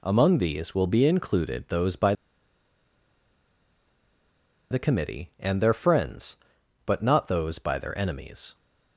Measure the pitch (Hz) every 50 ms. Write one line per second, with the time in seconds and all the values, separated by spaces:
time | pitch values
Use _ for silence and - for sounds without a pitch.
0 | - 95 101 113 135 180 185 135 92 80 76 82 82 - - 95 92 90 98 113
1 | 135 151 180 185 - - - 90 80 - 58 60 - _ 87 85 87 95 90 -
2 | - 101 104 - _ _ _ _ _ _ _ _ _ _ _ _ _ _ _ _
3 | _ _ _ _ _ _ _ _ _ _ _ _ _ _ _ _ _ _ _ _
4 | _ _ _ _ _ _ _ _ _ _ _ _ _ _ 127 127 - 156 135 90
5 | 76 - 55 65 78 - _ _ - 95 95 98 104 110 110 - - 175 170 131
6 | 78 64 - - - - - _ _ _ _ _ _ _ _ _ _ - 101 -
7 | 107 120 143 151 - - 95 85 80 80 80 - _ 78 69 69 69 - - -
8 | 101 92 73 67 65 62 - - - - - _ _ _ _ _ _ _ _